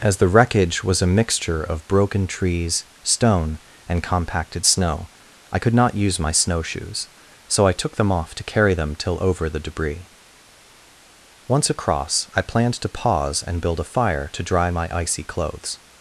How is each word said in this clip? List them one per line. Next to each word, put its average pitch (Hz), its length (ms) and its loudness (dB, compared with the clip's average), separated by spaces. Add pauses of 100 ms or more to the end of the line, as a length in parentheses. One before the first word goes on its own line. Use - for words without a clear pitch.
As 101 160 2
the 98 100 4
wreckage 98 560 4
was 95 200 2
a 92 40 4
mixture 90 540 0
of 80 260 -6
broken 98 380 2
trees, 85 600 -2 (180)
stone, 85 560 2 (280)
and 87 140 0
compacted 87 640 -4
snow 87 460 0 (420)
I - 80 -2
could 117 160 2
not 120 220 4
use 101 240 0
my 78 120 0
snowshoes, - 800 -4 (380)
so - 180 4
I 95 80 6
took - 240 -4
them 104 140 2
off 85 240 -2
to - 80 -10
carry 104 320 4
them 76 200 -2
till 87 280 -4
over 85 260 0
the 78 100 -4
debris. 78 520 -6 (1400)
Once 139 240 2
across - 640 -2
I 95 80 0
planned 117 320 0
to - 140 -6
pause 71 540 0
and 85 180 -4
build 82 180 0
a 80 60 -4
fire 82 480 -2
to - 100 -8
dry 87 260 0
my 85 260 -4
icy 82 280 -4
clothes. - 560 -6 (220)